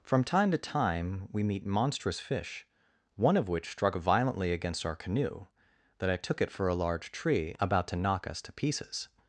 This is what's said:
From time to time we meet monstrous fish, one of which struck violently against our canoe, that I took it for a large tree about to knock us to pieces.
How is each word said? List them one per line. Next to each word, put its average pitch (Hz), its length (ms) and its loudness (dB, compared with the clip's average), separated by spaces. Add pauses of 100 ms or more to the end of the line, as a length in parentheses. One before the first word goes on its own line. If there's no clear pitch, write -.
From 131 220 4
time 196 260 4
to 165 60 2
time 92 720 -2
we 107 120 0
meet 101 220 0
monstrous 101 540 0
fish, - 480 -8 (500)
one 147 220 4
of 117 120 0
which 85 200 -2
struck 98 260 2
violently 92 580 2
against 85 320 -4
our 80 100 -2
canoe, 98 500 -2 (540)
that 95 100 0
I 92 60 4
took - 260 -2
it 95 100 2
for 95 160 0
a 90 80 4
large 85 360 -2
tree 98 480 0
about 95 300 2
to - 60 -4
knock 92 300 0
us 80 180 -8
to - 100 -16
pieces. - 560 -6 (180)